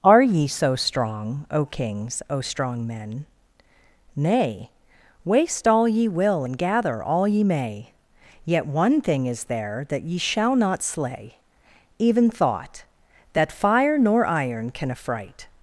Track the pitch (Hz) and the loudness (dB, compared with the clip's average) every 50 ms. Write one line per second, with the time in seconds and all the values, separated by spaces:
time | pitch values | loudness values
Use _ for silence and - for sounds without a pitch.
0 | - 190 214 240 269 254 196 160 147 139 - - 160 139 131 120 - - - 135 | 8 10 8 8 8 6 4 2 2 0 0 0 0 0 0 0 -4 -4 -2 -2
1 | 120 110 107 107 107 110 127 143 156 _ 151 151 147 - - - 127 110 104 104 | -2 -2 -4 -6 -6 -6 -6 -8 -8 _ -2 -2 -2 -2 -4 -6 -4 -4 -4 -6
2 | 107 123 - - - - 143 135 127 - - - 135 127 123 117 117 113 113 110 | -8 -8 -8 -10 -8 -6 -6 -6 -6 -6 -4 -4 -4 -4 -4 -6 -6 -6 -8 -10
3 | 107 107 110 131 147 _ _ _ _ _ _ _ _ _ _ _ _ _ _ _ | -10 -10 -10 -10 -12 _ _ _ _ _ _ _ _ _ _ _ _ _ _ _
4 | _ - _ 143 143 170 214 254 196 123 107 92 - - _ _ _ _ _ _ | _ -12 _ -2 0 2 2 2 0 -2 -4 -10 -14 -18 _ _ _ _ _ _
5 | _ _ _ _ - 170 208 269 330 339 - - - 233 220 220 233 233 214 226 | _ _ _ _ -2 0 2 2 2 0 -4 0 2 4 4 4 4 2 2 2
6 | 233 220 175 165 190 208 196 156 131 123 127 123 175 180 208 240 220 165 117 107 | 0 0 0 0 2 2 2 0 -2 -4 -4 -4 -2 -2 0 0 0 -2 -4 -4
7 | - - 156 175 196 208 208 208 214 196 170 147 127 113 104 104 110 _ _ _ | -2 -2 0 0 2 2 2 2 2 2 2 0 -2 -4 -8 -12 -16 _ _ _
8 | _ _ _ _ _ - - - - 160 170 160 - 151 139 156 175 233 294 311 | _ _ _ _ _ -20 -20 -12 -4 -2 0 0 0 -2 0 2 2 4 2 2
9 | - - 151 135 127 123 120 - - - 123 113 107 104 104 120 147 - 147 139 | 2 0 0 0 0 -2 -4 -6 -6 -6 -6 -4 -4 -6 -6 -8 -6 -6 -6 -6
10 | - 165 175 175 - - - 220 214 240 269 254 220 190 185 - - - - 165 | -4 -6 -6 -4 -4 -4 -2 0 0 2 2 2 2 0 0 -4 -6 -8 -6 -4
11 | 143 123 - - - 110 - _ _ _ _ _ _ _ - _ _ _ _ _ | -6 -6 -6 -10 -16 -18 -20 _ _ _ _ _ _ _ -20 _ _ _ _ _
12 | 226 233 220 240 240 233 - - 170 131 107 87 123 - - - - _ _ _ | 2 2 4 4 4 2 2 2 0 0 0 -4 -8 -14 -20 -20 -20 _ _ _
13 | _ _ _ _ _ _ - 156 156 - - - - 202 220 247 277 294 302 294 | _ _ _ _ _ _ 0 0 0 0 -2 -2 0 2 4 4 2 2 2 4
14 | 240 208 214 240 226 - 170 156 139 123 117 113 113 123 - - 156 131 123 - | 4 4 4 2 2 0 0 -2 -2 -2 -4 -6 -6 -8 -8 -6 -6 -6 -6 -6
15 | - - 120 110 101 95 - - - - _ _ | -6 -6 -6 -6 -8 -12 -18 -20 -20 -20 _ _